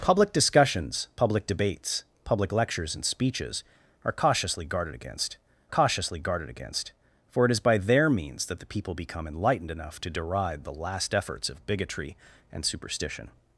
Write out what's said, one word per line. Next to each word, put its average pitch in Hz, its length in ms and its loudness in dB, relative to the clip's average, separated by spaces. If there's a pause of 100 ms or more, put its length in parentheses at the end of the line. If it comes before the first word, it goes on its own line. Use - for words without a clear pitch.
Public 202 320 6
discussions, - 800 4
public 107 300 2
debates, 98 600 -2 (180)
public 101 280 0
lectures 101 440 -2
and 76 100 -8
speeches, - 580 -2 (400)
are 117 80 0
cautiously 113 540 2
guarded 82 300 -4
against - 420 -8 (300)
cautiously - 540 2
guarded 82 300 -2
against; - 420 -8 (380)
for 123 160 4
it 123 60 6
is 110 80 2
by 113 180 6
their 127 320 6
means 76 380 -2
that 90 100 -6
the - 80 -16
people 95 300 -6
become 80 320 -6
enlightened 85 420 0
enough 78 300 -10
to 92 100 -6
deride 82 540 -2
the 71 100 -10
last 90 400 -4
efforts - 360 -2
of - 180 -14
bigotry 85 500 -4 (340)
and 90 140 -8
superstition. - 640 -6 (280)